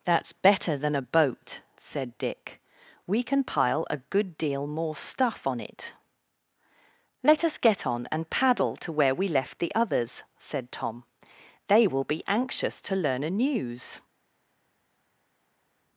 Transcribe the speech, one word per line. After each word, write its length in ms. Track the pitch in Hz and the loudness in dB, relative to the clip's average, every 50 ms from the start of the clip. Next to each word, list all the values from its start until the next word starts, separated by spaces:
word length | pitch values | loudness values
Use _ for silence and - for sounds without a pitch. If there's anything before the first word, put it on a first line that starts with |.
| _ | _
"That's 300 | 180 170 - - - - | 2 2 2 0 -4 -10
better 440 | _ - 190 202 - - 180 151 | _ 6 6 6 6 0 -2 -2
than 180 | 135 143 147 147 | 0 0 0 0
a 60 | 139 | 0
boat," 640 | 127 _ - 165 156 135 - _ _ - - - _ _ _ | -2 _ 4 4 4 4 2 _ _ -12 -12 -12 _ _ _
said 400 | - - - - 151 135 123 117 | -14 -12 -8 -6 -6 -6 -6 -6
Dick. 440 | _ 135 120 - _ _ - - _ _ _ _ _ - - - _ _ | _ -4 -4 -4 _ _ -18 -18 _ _ _ _ _ -20 -20 -20 _ _
"We 180 | - 190 240 240 | 0 0 0 2
can 200 | - 277 277 254 | 2 0 0 0
pile 420 | - - 151 131 123 127 147 - - | 0 0 2 2 2 2 0 -2 -4
a 80 | - | -6
good 400 | 135 - _ - 196 208 185 160 | -6 -6 _ 0 0 0 -2 -4
deal 280 | - 165 147 139 139 143 | -4 -2 -2 0 -2 -4
more 280 | 147 151 160 165 160 151 | -4 -4 -4 -4 -4 -4
stuff 500 | - - - - - 262 233 - - - | -6 -8 -8 0 0 0 0 0 -2 -4
on 140 | 139 127 120 | -4 -4 -4
it." 340 | 110 - - - - - - _ _ _ _ _ _ _ _ _ _ _ _ _ _ _ _ _ _ _ _ _ _ _ _ _ | -6 -10 -12 -14 -16 -16 -16 _ _ _ _ _ _ _ _ _ _ _ _ _ _ _ _ _ _ _ _ _ _ _ _ _
"Let 240 | - 269 311 302 - | 4 4 4 6 4
us 140 | 320 - | -2 -2
get 280 | - - 226 196 - - | 4 2 2 2 4 -2
on 200 | 139 120 120 120 - | -2 -2 -2 -2 -4
and 180 | - 160 160 _ | -4 -4 -4 _
paddle 460 | - - 262 262 247 - 139 117 123 | -2 0 2 2 2 2 0 -2 -2
to 140 | 139 - - | -4 -8 -4
where 220 | 156 151 143 135 135 | 0 2 2 2 2
we 140 | 147 196 | 0 -2
left 300 | 196 160 135 135 - - | 0 0 0 -2 -2 -6
the 160 | _ 175 156 - | _ -4 -2 0
others," 500 | 226 233 190 151 127 120 117 - - - _ _ | 0 0 2 2 0 0 -2 -6 -12 -14 _ _
said 340 | _ - - - 139 123 120 | _ -8 -4 -4 -4 -4 -6
Tom. 320 | - - 135 117 110 120 - _ _ _ - - - - - - - _ _ | -8 -4 -4 -6 -6 -8 -16 _ _ _ -20 -20 -20 -20 -20 -20 -20 _ _
"They 200 | - 202 226 240 | 4 4 6 6
will 160 | 170 127 135 135 | 4 2 0 0
be 180 | - 151 165 - | -2 -4 -4 -2
anxious 520 | - 196 233 254 254 - - - 113 - - | -2 -2 -2 0 -2 -2 -2 -2 -2 -4 -4
to 140 | - - 190 | -4 -4 -2
learn 280 | 190 170 139 127 127 143 | 0 0 0 -2 -2 -2
a 60 | 160 | -2
news." 680 | 185 202 247 294 294 208 135 120 120 127 - - - - _ _ _ _ _ _ _ _ _ _ _ _ _ _ _ _ _ _ _ _ _ _ _ _ _ _ _ _ _ _ _ _ _ _ _ _ _ _ _ | 0 0 0 0 0 -2 -4 -4 -6 -6 -6 -8 -8 -8 _ _ _ _ _ _ _ _ _ _ _ _ _ _ _ _ _ _ _ _ _ _ _ _ _ _ _ _ _ _ _ _ _ _ _ _ _ _ _